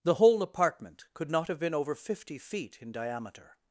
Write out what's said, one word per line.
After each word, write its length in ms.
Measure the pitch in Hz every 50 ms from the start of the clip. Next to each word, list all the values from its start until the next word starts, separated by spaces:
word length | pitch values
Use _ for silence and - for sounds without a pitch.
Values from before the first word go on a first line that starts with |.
| _
The 120 | 170
whole 300 | 160 139 220 233 226 214
apartment 640 | 190 - - - 180 160 - _ 113 87 - - - _
could 160 | _ - 165 147
not 200 | 160 160 165
have 120 | 180 175 143
been 140 | 165 170
over 220 | 160 147 143 147 147
fifty 420 | - - - 208 - - - 151
feet 420 | 127 - - - 202 139 101 - -
in 100 | 120 117
diameter. 640 | 110 113 117 120 120 117 113 101 - - - - - _ _ _